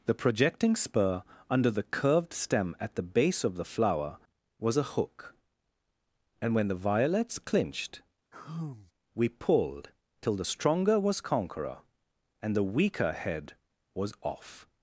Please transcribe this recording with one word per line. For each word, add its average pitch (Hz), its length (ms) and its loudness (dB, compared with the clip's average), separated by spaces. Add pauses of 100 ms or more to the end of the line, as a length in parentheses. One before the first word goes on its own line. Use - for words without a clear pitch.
The 113 100 2
projecting 135 600 2
spur 95 480 0 (260)
under 127 200 4
the 107 140 0
curved 160 500 0
stem 95 460 0
at - 160 -8
the 95 80 -4
base 120 400 0
of 98 120 0
the 87 100 -6
flower 80 520 0 (420)
was 113 160 0
a 143 80 2
hook, - 520 -6 (1040)
and 117 140 0
when 107 120 2
the 98 80 0
violets 120 640 0
"clinched" - 640 -2 (1120)
we 117 140 2
pulled 80 640 0 (320)
till 107 140 0
the 92 100 -2
stronger 185 560 0
was 196 220 0
conqueror, 80 580 -4 (640)
and 107 120 -2
the 104 80 2
weaker 101 500 0
head 78 420 -8 (400)
was 101 260 -4
off. - 480 -10 (140)